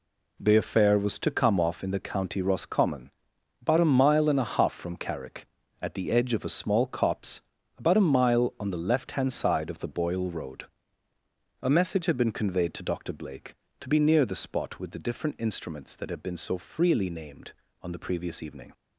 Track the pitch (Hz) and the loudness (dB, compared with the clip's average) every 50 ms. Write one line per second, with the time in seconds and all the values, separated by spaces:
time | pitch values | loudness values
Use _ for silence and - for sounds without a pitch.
0 | _ _ _ _ _ _ _ _ 98 107 107 110 101 - - 113 104 101 104 104 | _ _ _ _ _ _ _ _ 4 6 6 6 4 4 4 4 6 6 6 4
1 | 101 104 - - - 151 135 - 139 117 101 90 85 85 85 - - 95 95 98 | 2 0 -2 0 -2 -2 2 4 2 4 4 4 2 2 0 -2 -4 -4 -4 -4
2 | - - - 98 95 90 - 98 90 95 95 92 - _ - - 127 92 76 65 | -6 -4 -2 -2 -2 -2 -2 -2 0 0 0 0 -2 _ 0 0 0 0 0 -6
3 | 62 67 _ _ _ _ _ _ _ _ _ _ - - 156 170 170 160 135 127 | -12 -18 _ _ _ _ _ _ _ _ _ _ 0 2 4 4 4 6 6 6
4 | 135 147 151 156 156 151 143 139 123 - - - 110 80 - - - 87 87 - | 6 6 4 4 2 2 2 0 -2 -2 2 2 2 2 0 -6 -8 -8 -8 -6
5 | - - 80 71 65 65 _ - - _ _ _ _ _ _ _ 87 90 - 98 | -6 -6 -6 -6 -8 -12 _ -18 -20 _ _ _ _ _ _ _ -8 -6 -4 -4
6 | 92 78 104 120 123 123 120 101 - 92 - - - 107 104 113 120 - - - | -2 2 2 2 2 2 -2 -2 -2 -4 -6 -4 -2 0 2 2 2 0 0 0
7 | 117 87 87 _ - - - - _ _ _ _ _ _ _ - 117 160 185 214 | 0 0 0 _ -6 -8 -8 -8 _ _ _ _ _ _ _ -2 0 2 4 4
8 | 202 160 139 127 127 123 120 120 123 - _ _ 104 101 90 85 85 95 120 131 | 4 4 4 4 4 4 4 2 2 0 _ _ -6 -4 -4 -2 0 0 0 0
9 | - - - 143 131 131 - - - 95 85 80 80 80 85 - - 78 - 87 | -2 -6 -4 -2 -2 -2 -2 0 2 2 2 2 -2 -4 -8 -8 -8 -6 -4 -2
10 | 85 85 90 92 92 90 85 80 71 65 67 - - _ _ _ _ _ _ _ | -2 -2 -2 -2 -2 -4 -4 -6 -8 -8 -10 -14 -16 _ _ _ _ _ _ _
11 | _ _ _ _ _ _ _ _ _ _ _ _ - 131 143 165 180 - - 190 | _ _ _ _ _ _ _ _ _ _ _ _ 0 2 2 2 2 2 -2 -2
12 | - - 147 123 120 117 - - 110 98 87 90 87 85 - - 90 87 87 - | 0 0 0 2 0 0 2 0 -2 0 2 0 0 0 -2 -6 -4 -4 -4 -4
13 | - - 80 73 78 69 67 67 _ - - _ _ _ _ _ - 127 147 156 | -6 -10 -8 -8 -8 -10 -10 -12 _ -18 -20 _ _ _ _ _ -4 0 2 2
14 | 151 151 160 156 135 101 95 - - - - 82 73 - - - 92 82 - 87 | 4 4 4 4 2 2 0 -4 -4 -2 -2 -4 -4 -4 -8 -10 -10 -8 -8 -6
15 | 78 120 117 - - 151 - - 113 110 - - - - 78 73 67 - - - | -6 -6 -6 -4 -6 -6 -4 -2 -2 -2 -2 -4 -8 -8 -10 -10 -10 -14 -10 -10
16 | - - 87 80 - 95 90 87 - - 95 90 - - - - 175 180 156 117 | -6 -8 -8 -6 -6 -6 -6 -6 -4 -4 -4 -6 -6 -12 -2 0 2 2 2 2
17 | 98 90 85 82 78 73 69 69 - - - _ _ _ _ _ - 90 87 85 | 0 -2 -4 -8 -10 -12 -14 -16 -18 -18 -20 _ _ _ _ _ -8 -8 -8 -8
18 | - - 92 85 87 85 80 - 80 76 73 71 76 73 - _ _ _ _ | -4 -4 -4 -2 -2 -4 -6 -6 -8 -8 -12 -14 -16 -18 -20 _ _ _ _